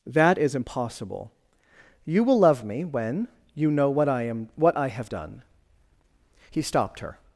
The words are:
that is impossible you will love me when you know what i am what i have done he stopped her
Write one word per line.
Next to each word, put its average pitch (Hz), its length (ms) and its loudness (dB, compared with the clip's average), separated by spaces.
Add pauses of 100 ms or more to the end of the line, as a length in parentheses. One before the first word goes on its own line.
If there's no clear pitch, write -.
that 156 320 4
is 139 180 0
impossible 113 760 -8 (720)
you 180 180 2
will 254 160 4
love 151 240 6
me 110 200 -6
when 143 440 -4 (260)
you 151 160 0
know 143 200 2
what 143 200 2
i 123 140 -2
am 113 320 -6
what 165 220 4
i 143 100 -2
have 113 240 -8
done 98 340 -12 (1080)
he 156 100 -4
stopped 120 400 -2
her - 180 -14 (160)